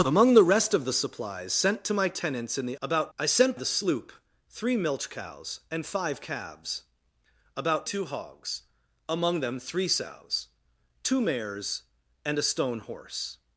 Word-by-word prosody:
Among 230 +7 +7
the 220 -3 +12
rest 215 +4 +5
of - - +4
the 130 0 -2
supplies 95 -6 -2
sent 195 +3 +3
to 210 - 0
my 195 -2 +3
tenants 130 - -3
in 135 - -2
the 125 +2 -5
about, 160 -1 0
I 150 - -1
sent 250 - +6
the - - -8
sloop - - +1 0.4
three 245 +3 -1
milch 155 - -1
cows - - -9
and 160 -1 -4
five 170 -9 -3
calves; - - -6 0.7
about 160 -1 0
two 200 -1 -2
hogs, 140 - -7 0.5
among 170 +1 +1
them 130 -1 -3
three 180 +9 -2
sows; - - -1 0.6
two 265 0 +3
mares, 105 - -2 0.4
and 150 0 0
a 145 - +1
stone 120 -5 +1
horse. 105 - -7
160 Hz, 160 wpm, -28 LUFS, 130-195 Hz, 0.7 s, the